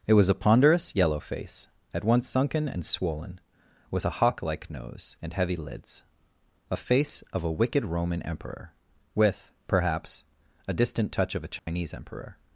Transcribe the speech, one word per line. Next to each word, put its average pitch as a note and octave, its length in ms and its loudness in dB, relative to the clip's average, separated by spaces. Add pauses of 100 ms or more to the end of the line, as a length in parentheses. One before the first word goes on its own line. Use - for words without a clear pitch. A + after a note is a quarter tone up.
It A2 60 6
was G2+ 160 8
a F#2+ 60 6
ponderous, C3+ 600 4
yellow D#2 240 4
face, - 480 -6 (260)
at F2+ 100 -4
once A#2+ 240 4
sunken D3 400 0
and F2 160 -4
swollen, E2 560 -4 (520)
with F#2 120 -2
a - 140 -2
hawk A#2+ 240 2
like D#2 280 -6
nose A#1 520 -10
and D#2+ 120 -8
heavy F2+ 220 0
lids C#2+ 480 -10 (680)
a F#2 60 -2
face - 440 0 (120)
of E2+ 100 -2
a E2 80 0
wicked A2+ 320 0
Roman E2+ 400 -2
emperor, - 500 -10 (400)
with, G#2+ 380 2 (160)
perhaps, F2 560 -2 (460)
a F#2+ 40 -2
distant A2 380 0
touch - 240 -2
of D2+ 80 -4
a E2 100 -10
Chinese E2+ 400 -6
emperor. - 460 -14 (160)